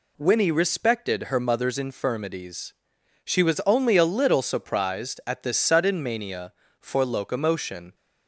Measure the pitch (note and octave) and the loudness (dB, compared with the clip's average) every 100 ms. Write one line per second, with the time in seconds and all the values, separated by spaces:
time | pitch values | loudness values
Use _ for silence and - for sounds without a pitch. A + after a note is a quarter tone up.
0 | _ _ D3+ A3+ F#3+ D#3 F3 - A3 A#3+ | _ _ 2 4 4 2 0 0 0 0
1 | - G#2+ G2+ B2+ B2 A#2 B2 B2 C3+ - | 0 -2 0 -2 0 0 0 -2 -8 -4
2 | C3 A2+ G2+ F#2 F2+ F2 - _ _ _ | -4 -2 -6 -8 -10 -12 -14 _ _ _
3 | _ _ - - E3 D3+ - B3 B3+ F#3+ | _ _ -2 2 2 2 2 2 4 4
4 | E3 G#3 C4+ D3 - B2 - G#2+ F#2+ F#2+ | 4 2 2 2 0 -6 -2 -2 -2 -4
5 | B2+ - - B2+ B2+ A#2 - E3 F#3 F#3 | -8 -10 -8 -6 -4 -2 2 2 2 -2
6 | C3+ A2+ G2+ F2+ F2+ _ _ _ - C#3 | -4 -6 -6 -8 -10 _ _ _ -4 0
7 | C3 A2+ G2+ B2 D#3 E3 - F2+ F2 _ | 0 0 -2 -2 0 -2 -4 -10 -12 _
8 | _ _ | _ _